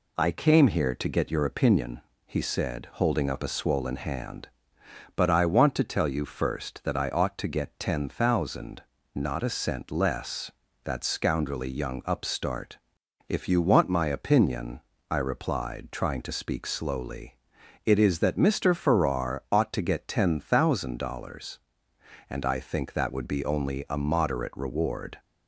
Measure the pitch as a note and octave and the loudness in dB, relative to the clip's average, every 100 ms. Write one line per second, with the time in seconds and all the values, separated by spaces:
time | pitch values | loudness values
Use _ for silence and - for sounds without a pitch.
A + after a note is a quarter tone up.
0 | _ - E2 - D#3 D#3+ C3+ D#2 C2+ B1 | _ -2 0 2 4 6 6 4 0 0
1 | D#2 D#2+ D#2 D#2 C#2+ - B2+ F2+ A#1+ B1 | -2 0 0 0 0 2 4 4 2 -10
2 | _ _ _ F2+ - - C#2 A#1+ - - | _ _ _ -4 -2 -2 -2 -6 -12 0
3 | E2+ C#2+ C#2 C2+ C#2+ - E2 C#2 B1+ C2 | 2 2 0 -2 -4 -4 0 0 -2 -4
4 | - C2+ G#1 G1+ - _ _ _ - - | -4 -6 -6 -12 -16 _ _ _ -20 -20
5 | - - F2 E2+ E2+ G2 C#3+ - B2+ - | -10 0 4 4 4 6 4 2 -2 0
6 | D#2 C2+ D2 - C2 G#1+ - - - C#2+ | 0 0 -4 -2 -2 -2 -10 -6 -4 -2
7 | C#2 D#2+ F#2+ - F2 D2+ C#2+ _ - D#2 | -2 0 0 0 -4 -4 -4 _ -2 0
8 | C#2+ - A#2+ A2+ C#2+ A#1+ A1 G#1+ _ _ | -2 0 0 2 -2 -6 -10 -12 _ _
9 | _ - C#2+ D2+ A#2 - - C2 - D#2+ | _ -4 -2 -2 -4 -2 -4 -4 -4 0
10 | F#2+ A#1+ - - - _ _ _ D#2 B1 | 0 -2 -8 -10 -10 _ _ _ -6 -4
11 | - - F2+ D#2+ C#2 C2+ C2 C2+ C#2 C2 | -4 -2 0 0 0 -2 -4 -4 -4 -4
12 | - F2+ - - D2+ A#1+ G1+ - _ _ | -4 -4 -4 -6 -4 -6 -10 -18 _ _
13 | _ _ _ E2+ - F2+ E2 B2+ F2+ F2 | _ _ _ -4 2 2 6 6 6 0
14 | D#2 C#2+ - D3 E2 A#1+ A#1 B1 _ _ | 0 -2 4 4 4 0 -6 -10 _ _
15 | _ D#2 C2+ B1+ - C2+ A#1 A1 G#1+ - | _ -2 -2 -4 -4 -4 -4 -8 -12 -4
16 | E2 C2 - - - C2 - - D2+ C2+ | -2 -2 -6 -8 -6 -6 -6 -4 -2 -4
17 | A#1+ A#1 - _ _ _ - - - G#2 | -4 -10 -12 _ _ _ -20 -6 2 4
18 | G#2 E2 G2 F2 E3 G#3+ F#3 F3 - A2 | 4 4 0 4 2 4 0 2 2 4
19 | D2 C2 B1+ C2+ _ G#2 A2 - F2 E2 | 4 0 -2 -6 _ 2 2 -2 0 -2
20 | - - F#2+ D#2 - B2+ D#3+ B2+ C2+ A#1+ | -2 2 2 2 2 2 2 0 -2 -6
21 | C2 B1 G1+ G1+ - - _ _ _ _ | -6 -8 -12 -14 -14 -16 _ _ _ _
22 | - - _ C2+ C2 C2 - D#2+ C2+ - | -20 -20 _ -4 -2 -2 -2 -4 -2 -2
23 | B1 C2 B1 C#2+ C#2 D2+ C#2 C2+ C#2 D2 | -2 -4 -4 -2 0 0 0 -4 -4 -2
24 | D2 E2+ D2+ B1+ A1+ - C2 C#2+ D#2 A1 | 0 0 0 -2 -6 -6 -6 -2 -2 -4
25 | G1+ - _ _ | -8 -14 _ _